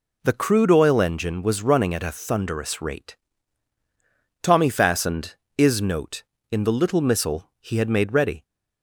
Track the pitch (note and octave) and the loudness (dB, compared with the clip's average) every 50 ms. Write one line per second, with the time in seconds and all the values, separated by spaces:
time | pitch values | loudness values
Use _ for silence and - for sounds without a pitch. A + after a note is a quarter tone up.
0 | _ _ _ _ _ C3 - - - - G3+ A3 A3+ F#3 F3 D#3 D#3 D3+ C#3 A#2 | _ _ _ _ _ -2 -2 -2 0 2 2 4 6 6 6 6 6 6 4 4
1 | F#2+ E2+ E2 D#2 F2+ E2+ E2+ F2+ F2 G#2+ G#2+ G2 G#2 B2 D3 C3+ G#2 F2+ E2+ E2 | 2 0 0 -4 -4 -6 -6 -2 -2 -2 -2 -2 0 2 2 2 2 0 -2 -4
2 | F2 E2 - - - - B2 G#2 F#2+ E2+ D#2+ D2+ D2 - - - D#2 D#2 C#2 - | -6 -8 -10 -10 -6 -4 -4 -4 -2 -4 -6 -8 -8 -10 -10 -8 -8 -8 -8 -8
3 | _ - - _ _ _ _ _ _ _ _ _ _ _ _ _ _ _ _ _ | _ -20 -20 _ _ _ _ _ _ _ _ _ _ _ _ _ _ _ _ _
4 | _ _ _ _ _ _ _ _ - F3 E3+ E3 E3 C3+ - - G#2 F2+ F2 - | _ _ _ _ _ _ _ _ 2 2 2 4 4 0 2 0 0 0 0 -2
5 | - F2+ E2+ E2 D2+ - - _ _ _ _ - C#3+ C#3+ A#2+ G#2 G2+ F#2+ F2+ D#2 | -4 -4 -4 -4 -8 -10 -16 _ _ _ _ 2 2 2 2 0 -2 -2 -4 -4
6 | - _ - - _ _ _ _ _ _ - G#2+ G#2 A2 A2+ B2 E3 F3+ - F3 | -6 _ -16 -18 _ _ _ _ _ _ -6 -2 -2 -2 0 0 -2 0 0 0
7 | D3 B2+ A#2 - - D#2 D2+ D#2+ - _ _ _ _ - A#2 A2 A2+ A2 A2+ G#2 | 0 0 0 0 -2 -4 -6 -6 -10 _ _ _ _ -6 -4 -4 -2 0 0 0
8 | G#2 G2+ A2+ C#3+ C#3+ - D2+ D#2 _ _ _ _ _ _ _ _ | 0 0 0 -2 -2 -2 -6 -10 _ _ _ _ _ _ _ _